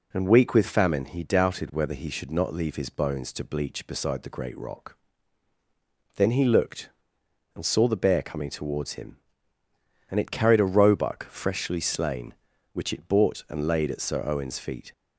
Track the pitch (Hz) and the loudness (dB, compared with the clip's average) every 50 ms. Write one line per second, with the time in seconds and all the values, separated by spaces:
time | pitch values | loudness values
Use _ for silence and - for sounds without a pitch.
0 | _ _ - 95 95 92 110 123 123 - - 113 98 - - 110 95 87 78 71 | _ _ -4 -2 4 8 8 8 8 6 4 2 2 4 2 2 2 4 2 -2
1 | 65 - - 85 82 - 98 92 92 92 92 - 80 71 73 76 76 69 71 67 | -4 -6 -8 -8 -4 0 2 2 2 2 0 -4 -8 -6 -2 -4 -2 -2 -4 -8
2 | 76 76 - - - 65 78 85 90 - 78 87 82 78 - - 71 65 _ - | -8 -8 -8 -8 -8 -4 -2 -2 -2 -2 -2 -4 -4 -4 -4 -6 -8 -8 _ -2
3 | 78 71 69 67 64 - - - 64 - - 76 73 69 - - - - - - | -2 -2 -2 -4 -6 -8 -10 -10 -8 -6 -4 -4 -4 -4 -6 -10 -10 -10 -10 -6
4 | - 78 67 65 - 69 - - 65 62 55 - 57 57 50 - _ - - _ | -4 -4 -4 -4 -8 -10 -8 -8 -8 -8 -8 -10 -10 -10 -12 -12 _ -20 -20 _
5 | _ _ _ _ _ _ _ _ _ _ _ _ _ _ _ _ _ _ _ _ | _ _ _ _ _ _ _ _ _ _ _ _ _ _ _ _ _ _ _ _
6 | _ _ _ - 101 110 120 131 139 127 113 98 - - - - - - _ _ | _ _ _ 2 2 4 4 4 4 6 6 4 4 2 -8 -16 -16 -18 _ _
7 | _ _ _ _ _ _ _ _ _ _ _ 104 - - - 110 117 123 113 92 | _ _ _ _ _ _ _ _ _ _ _ -8 -6 -2 2 2 2 2 2 2
8 | - 98 92 80 71 - - 76 73 71 - - 76 73 73 73 71 - - - | 2 2 2 2 0 -4 -8 -6 -6 -6 -8 -8 -6 -4 -4 -4 -4 -6 -10 -12
9 | 53 52 - _ _ _ _ _ _ _ _ _ _ _ _ _ _ _ _ _ | -14 -14 -18 _ _ _ _ _ _ _ _ _ _ _ _ _ _ _ _ _
10 | _ _ - 104 - - - - 110 113 117 107 101 92 92 104 101 104 104 - | _ _ -4 -4 -4 -4 -4 2 4 6 6 6 4 4 6 6 6 6 6 4
11 | 69 - - _ - - - - - 98 95 - - - 90 85 - - - - | 0 -4 -4 _ -14 -16 -14 -4 -4 -4 -4 -4 -6 -4 -4 -4 -2 -4 -4 -2
12 | 82 76 67 62 58 57 - _ _ _ _ _ _ _ _ 90 - - 85 - | -2 -2 -4 -6 -8 -12 -14 _ _ _ _ _ _ _ _ -6 -4 -4 -6 -8
13 | - _ 98 101 107 82 - - - _ 76 76 73 82 82 80 78 67 67 - | -2 _ 4 4 4 4 0 -6 -12 _ -4 -2 0 0 2 0 0 -2 -2 -4
14 | - - 80 67 - 71 73 71 69 65 - - - - 67 58 - - _ _ | -4 -4 -4 -2 -2 -2 -2 -2 -4 -6 -8 -8 -8 -8 -10 -10 -12 -18 _ _
15 | _ _ _ | _ _ _